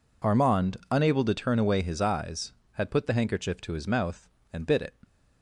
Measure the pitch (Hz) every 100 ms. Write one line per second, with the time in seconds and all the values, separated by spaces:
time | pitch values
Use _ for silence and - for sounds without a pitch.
0 | _ _ 110 110 139 98 92 - - 139
1 | 156 135 110 101 - 117 104 98 90 80
2 | 101 90 - 82 - _ _ - 101 147
3 | - 113 113 95 - 85 - 80 76 123
4 | 87 - _ _ _ 82 82 147 71 _
5 | _ _ _ _